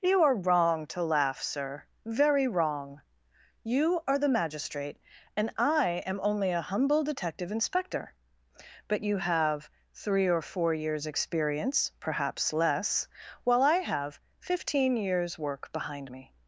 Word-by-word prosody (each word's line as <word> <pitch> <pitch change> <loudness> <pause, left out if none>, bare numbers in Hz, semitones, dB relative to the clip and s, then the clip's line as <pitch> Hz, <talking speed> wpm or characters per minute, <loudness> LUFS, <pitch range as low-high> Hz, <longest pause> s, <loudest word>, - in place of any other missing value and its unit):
"You 370 -1 +5
are 290 -3 +6
wrong 175 -6 +2
to 175 - -3
laugh, 145 -5 +1
sir; 140 0 -4 0.2
very 280 +3 +3
wrong. 150 - -2 0.6
You 305 +9 +2
are 275 +1 +3
the 290 +1 +1
magistrate 150 - -2 0.4
and 215 +1 0
I 285 - +3
am 190 +1 -2
only 205 -2 +1
a 175 -1 0
humble 275 - +2
detective 180 - -4
inspector, 360 - -2 0.7
but 210 0 -1
you 205 -1 +1
have 155 -4 0 0.2
three 195 -2 +1
or 170 -2 +3
four 170 0 -1
years' 155 -1 -2
experience, 155 - 0
perhaps - - -1
less, - - +1 0.4
while 245 0 +4
I 290 +4 +6
have 145 - -3 0.2
fifteen 280 -8 +1
years' 180 -4 -1
work 145 -3 -6
behind 140 -3 -6
me. 130 - -15
180 Hz, 140 wpm, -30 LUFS, -, 0.7 s, are